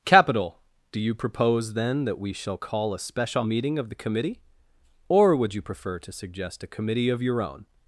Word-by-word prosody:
'Capital! - - +7 0.3
Do - - -4
you 110 +1 0
propose, 115 -1 +1
then, 125 +5 0
that - - -3
we 100 -1 -5
shall 95 0 -6
call 105 +2 -3
a 95 - -7
special 120 0 -2
meeting 120 +7 0
of 135 -6 -3
the 125 - -11
Committee? 115 - -3 0.7
Or 190 -1 +8
would 115 -7 0
you 105 - -5
prefer 90 0 -7
to 95 - -15
suggest 95 -2 -9
a - - -9
committee 110 +3 -1
of 125 -1 0
your 125 -1 +1
own? 100 - -8
115 Hz, 200 wpm, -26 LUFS, 105-125 Hz, 0.7 s, Or